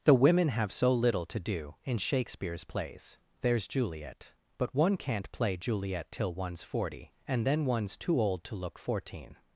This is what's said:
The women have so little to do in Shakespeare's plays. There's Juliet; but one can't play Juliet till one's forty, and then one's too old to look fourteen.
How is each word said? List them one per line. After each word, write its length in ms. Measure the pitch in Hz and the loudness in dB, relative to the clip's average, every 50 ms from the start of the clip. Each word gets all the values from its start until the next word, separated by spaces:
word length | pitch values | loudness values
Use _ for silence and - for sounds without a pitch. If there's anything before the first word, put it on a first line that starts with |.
| _ | _
The 120 | - 139 | 8 8
women 340 | 123 127 151 170 180 180 151 | 10 8 8 8 6 4 2
have 220 | 107 120 110 95 | 2 0 0 0
so 200 | - - 127 127 | 0 2 4 4
little 360 | 127 120 117 120 110 92 85 | 4 4 2 2 2 2 -4
to 120 | - - 110 | -2 -6 -4
do 360 | 85 113 101 82 76 73 76 _ _ | -2 -2 -4 -2 -4 -8 -12 _ _
in 160 | 135 123 107 | -4 -2 -2
Shakespeare's 640 | - - 143 131 123 - - - 101 87 85 82 - | 0 0 0 0 0 -2 -6 -6 -4 -4 -4 -6 -8
plays. 560 | - - 104 85 73 - - - - - _ _ _ _ _ | -6 -4 -4 -4 -4 -8 -12 -12 -14 -14 _ _ _ _ _
There's 260 | - 123 120 117 - | 0 2 2 2 0
Juliet; 640 | - - 135 123 92 82 78 76 65 58 _ - - _ _ _ _ _ | -2 -2 0 0 0 -2 -6 -8 -10 -12 _ -18 -20 _ _ _ _ _
but 160 | - 127 - - | -4 -4 -2 2
one 240 | 131 160 196 202 | 2 2 2 2
can't 340 | 180 - - 117 101 95 - | 0 -2 -2 -2 -2 -4 -8
play 260 | - - 123 104 95 | -4 -2 0 0 0
Juliet 540 | 90 - 123 113 101 98 98 92 87 80 _ | -2 -2 -2 -2 -2 -2 -2 -4 -4 -6 _
till 220 | - - 113 92 85 | -4 -2 -2 -2 -2
one's 300 | 92 92 90 87 85 - | -4 -6 -6 -6 -8 -10
forty, 500 | - - 117 101 80 76 62 - - _ _ _ | -6 -4 -2 -2 -2 -6 -10 -16 -18 _ _ _
and 180 | - 131 120 110 | -4 -2 0 2
then 200 | 131 147 156 151 | 2 0 2 2
one's 320 | 131 123 113 107 98 - | 0 0 0 0 -4 -6
too 220 | - - - 170 131 | -6 -2 0 0 2
old 240 | 110 101 92 87 _ | 2 0 0 -4 _
to 100 | - 110 | -8 -8
look 240 | 95 90 85 _ - | -6 -6 -6 _ -6
fourteen. 560 | - - 117 98 - - - 82 67 57 - - _ _ _ | -4 -2 -2 -2 -4 -6 -12 -12 -14 -14 -18 -20 _ _ _